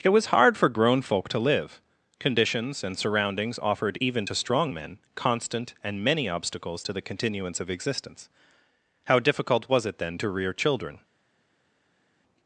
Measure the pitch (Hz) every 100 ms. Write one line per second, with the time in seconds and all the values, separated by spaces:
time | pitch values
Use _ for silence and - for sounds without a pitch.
0 | 190 214 208 - 247 214 156 110 113 131
1 | 127 101 - 117 123 120 73 - _ _
2 | _ _ 143 117 110 120 120 143 95 92
3 | 110 104 101 98 110 117 104 101 107 -
4 | 127 123 101 95 - 123 165 80 73 101
5 | _ - 131 117 - 113 120 - 104 101
6 | 110 160 113 87 - 90 92 85 - 95
7 | - 98 117 101 92 82 90 90 143 131
8 | - 78 - _ _ _ _ _ _ _
9 | - 127 120 - - 117 - 131 107 -
10 | 85 87 110 92 95 92 151 127 76 71
11 | _ _ _ _ _ _ _ _ _ _
12 | _ _ _ _